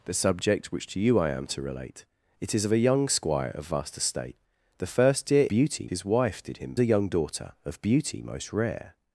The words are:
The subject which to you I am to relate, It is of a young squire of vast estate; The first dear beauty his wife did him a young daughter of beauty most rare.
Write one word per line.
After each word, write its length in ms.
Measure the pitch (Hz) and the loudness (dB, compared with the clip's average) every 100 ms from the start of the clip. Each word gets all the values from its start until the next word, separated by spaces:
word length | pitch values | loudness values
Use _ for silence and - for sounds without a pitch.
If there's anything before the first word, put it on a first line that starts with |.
The 80 | - | -4
subject 580 | 92 98 87 - 101 - | 0 0 2 2 0 -2
which 160 | - - | -8 -6
to 120 | 95 | 0
you 200 | 110 113 | 4 4
I 100 | 78 | 4
am 180 | 67 69 | -2 -6
to 140 | - | -6
relate, 440 | 67 65 65 - - _ _ _ | -6 -8 -10 -14 -20 _ _ _
It 160 | 104 | -2
is 100 | 110 | 0
of 60 | 101 | 2
a 60 | 113 | 4
young 320 | 123 135 139 | 4 2 2
squire 420 | - - 71 64 | 0 0 0 -2
of 160 | 52 76 | -8 -4
vast 300 | 73 73 - | -4 -4 -4
estate; 400 | - - 62 - _ _ _ _ | -4 -4 -8 -14 _ _ _ _
The 100 | 92 | -2
first 380 | - 131 139 | 4 4 4
dear 220 | - 143 135 | 2 4 4
beauty 400 | 107 151 - | 2 2 -2
his 200 | 113 90 | -6 -6
wife 380 | 98 113 123 - | 0 2 2 -4
did 160 | - - | -12 -10
him 160 | 65 65 | -6 0
a 60 | 117 | 4
young 220 | 104 101 | 4 2
daughter 440 | 90 73 - 50 _ | 0 -2 -6 -12 _
of 180 | - - | -12 -4
beauty 400 | 101 135 - - | 2 2 0 -10
most 300 | 58 65 - | -10 -10 -4
rare. 440 | 101 113 - - _ _ | -2 -2 -4 -12 _ _